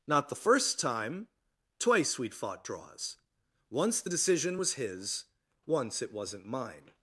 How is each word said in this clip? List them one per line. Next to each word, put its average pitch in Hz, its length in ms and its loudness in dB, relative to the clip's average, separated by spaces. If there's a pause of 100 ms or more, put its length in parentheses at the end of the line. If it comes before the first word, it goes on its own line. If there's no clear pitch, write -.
Not 147 220 4
the 123 60 -4
first - 440 4
time. 127 480 -2 (520)
Twice 208 400 4
we'd 117 160 -4
fought 95 280 -6
draws. - 540 -10 (520)
Once 190 320 0
the 180 100 -6
decision 180 540 2
was 185 160 -2
his; 98 520 -6 (400)
once 135 360 -2
it 113 100 -6
wasn't 101 340 -8
mine. 107 460 -10 (120)